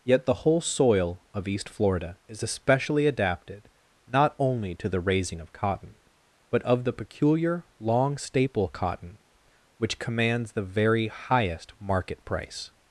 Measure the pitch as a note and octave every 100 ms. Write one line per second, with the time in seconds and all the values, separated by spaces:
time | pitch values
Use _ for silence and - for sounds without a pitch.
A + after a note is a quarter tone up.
0 | B2 C3 - A#2+ D#3 E3 - - C3 G2+
1 | F2 F#2 _ G#2 F#2+ G2+ - - G#2 F#2
2 | E2+ G2 - A2 A2+ - - C3+ - D3+
3 | D3 A#2+ F#2+ F2+ - G2+ - _ _ _
4 | - B2+ D3+ - C3+ B2 G2 F2 G#2+ F#2
5 | F2+ F#2+ F2+ E2+ D#2+ - G2+ F#2+ - -
6 | _ _ _ _ _ A#2 - B2 B2 -
7 | A2 - D3+ D#3+ E3 E3+ - _ A2 A#2
8 | C#3 C#3+ - C3 C3 A2 F#2+ - F2+ -
9 | F2 - _ _ _ _ _ _ A2+ -
10 | - A#2 A#2 A#2+ A#2 - F#2+ G2+ A2 A2+
11 | A2 - - B2+ G2 D#2+ - - G2+ F#2+
12 | - - - F2+ - - - _ _